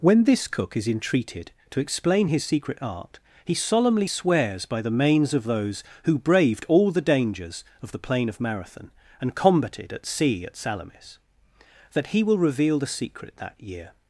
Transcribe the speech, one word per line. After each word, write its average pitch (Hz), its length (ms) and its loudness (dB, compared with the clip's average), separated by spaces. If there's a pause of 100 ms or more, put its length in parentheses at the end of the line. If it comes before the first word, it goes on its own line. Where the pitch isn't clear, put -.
When 214 220 6
this 240 240 4
cook - 280 -6
is 107 120 -2
entreated 110 640 -4 (180)
to - 100 -4
explain 175 500 0
his 151 140 0
secret - 400 -4
art, - 380 -10 (260)
he 170 80 -4
solemnly 220 540 2
swears 147 640 0
by 113 160 -4
the 113 80 -2
manes 147 420 4
of 135 120 0
those 104 380 -2 (220)
who 160 140 2
braved 160 500 2
all 196 220 6
the 175 100 -2
dangers 113 640 -2 (160)
of - 120 -12
the 107 60 -10
plain 123 300 -2
of 104 100 -8
Marathon, 110 520 -8 (320)
and 127 120 -4
combated 135 600 2
at - 100 -14
sea 113 400 -2
at 92 100 -14
Salamis, - 640 -10 (760)
that 147 140 -2
he 214 140 2
will 214 140 4
reveal 151 420 2
the 139 80 -2
secret - 520 -10
that - 200 -12
year. 87 360 -14 (160)